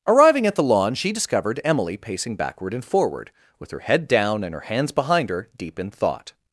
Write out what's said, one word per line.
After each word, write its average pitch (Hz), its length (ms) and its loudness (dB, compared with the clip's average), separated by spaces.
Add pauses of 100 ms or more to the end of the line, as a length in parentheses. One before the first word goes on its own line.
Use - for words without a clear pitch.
Arriving 277 400 6
at 202 80 0
the 165 80 2
lawn, 110 320 4
she 185 160 -2
discovered 117 540 -2
Emily 107 320 0
pacing 104 400 -8
backward 90 360 -6
and 123 120 -8
forward, 90 460 -2 (280)
with - 120 -16
her 69 100 -10
head 143 260 0
down 107 380 0
and 80 100 -8
her 73 60 -10
hands 135 320 -4
behind 147 360 0
her, 92 280 -6
deep 82 200 -12
in 95 140 -8
thought. - 420 -4 (200)